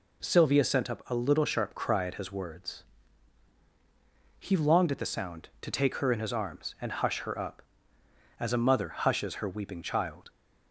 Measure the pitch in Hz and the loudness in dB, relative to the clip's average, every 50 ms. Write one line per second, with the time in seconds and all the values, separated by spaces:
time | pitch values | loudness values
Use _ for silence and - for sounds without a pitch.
0 | _ _ _ _ - - - 175 165 127 143 143 127 - - 131 110 - 117 - | _ _ _ _ -8 4 6 6 6 8 6 4 4 4 0 0 0 -2 -8 -8
1 | - - 127 120 120 135 143 151 151 - - 120 104 - - - - - 113 98 | -4 -4 -2 0 2 2 2 2 2 0 0 -2 -2 -2 -4 -6 0 0 2 2
2 | 92 90 - - 98 - 98 98 92 85 80 87 - - - - - - - - | 2 -2 -4 -6 -8 -6 -4 -6 -6 -6 -8 -12 -12 -14 -14 -14 -18 -20 -20 -20
3 | _ _ _ _ _ _ _ _ _ _ _ _ _ _ _ _ _ _ _ _ | _ _ _ _ _ _ _ _ _ _ _ _ _ _ _ _ _ _ _ _
4 | _ _ _ _ _ _ _ - - - 196 165 151 147 160 180 185 151 143 - | _ _ _ _ _ _ _ -20 -2 0 0 2 4 6 6 6 6 4 0 -2
5 | 104 - - - 98 90 85 82 - - _ - - 117 - - 139 131 - - | -4 -4 -4 -4 -6 -6 -8 -12 -16 -18 _ -12 -8 -6 -2 0 0 0 0 0
6 | 143 131 120 107 110 101 123 113 101 87 - - - - - - 120 113 - - | 0 0 0 0 -2 -2 -2 -2 -4 -4 -8 -10 -12 -14 -10 -8 -8 -6 -2 0
7 | - 117 - - - 110 107 - 98 85 - - _ _ _ _ _ _ _ _ | 0 0 0 -2 -6 -6 -6 -4 -6 -6 -8 -14 _ _ _ _ _ _ _ _
8 | _ _ _ _ _ _ _ _ 123 107 123 120 117 131 135 113 95 82 - - | _ _ _ _ _ _ _ _ -4 -2 0 2 4 4 4 2 2 -6 -6 0
9 | - 143 123 - - 95 - - 113 98 92 107 101 - 95 85 87 - - 110 | 0 2 2 2 -4 -6 -4 -4 -6 -4 -4 -6 -6 -6 -8 -8 -8 -4 -2 -2
10 | 95 80 76 - - - _ _ _ _ _ _ _ _ | -2 -2 -6 -12 -20 -20 _ _ _ _ _ _ _ _